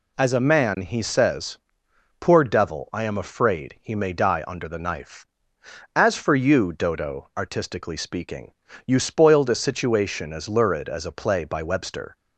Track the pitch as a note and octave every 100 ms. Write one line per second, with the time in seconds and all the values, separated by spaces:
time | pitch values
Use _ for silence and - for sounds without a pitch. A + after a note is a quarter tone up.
0 | _ - C3 B2 C3+ D#3 A#2 F#2+ F#2+ A#2+
1 | G#2 - G#2+ C#2+ - - _ _ _ _
2 | _ _ - E3+ C3 A2 G2+ D2+ C2 G#2+
3 | A2 G2+ F2+ - A#2+ F2 C#2 - - G#2
4 | F#2+ F2 G2+ E2+ - F2+ E2 E2 F2 D#2
5 | B1+ - _ _ _ _ - - - D3+
6 | A3 - - C#3 C3 D3 F#2 D#2+ F2+ D#2+
7 | D2+ C#2 - - G2 - - F2+ - D#2+
8 | - F2+ E2 C#2+ A#1 _ _ - - C3
9 | - - D#3+ D3+ B2+ A2 - B2+ C3 A2
10 | G2 - D#2 D#2+ F#2 G#2+ G#2+ D#2 C#2 D#2
11 | E2 - A2+ F#2 D2 D#2+ D#2+ F#2 - D2
12 | G1+ _ _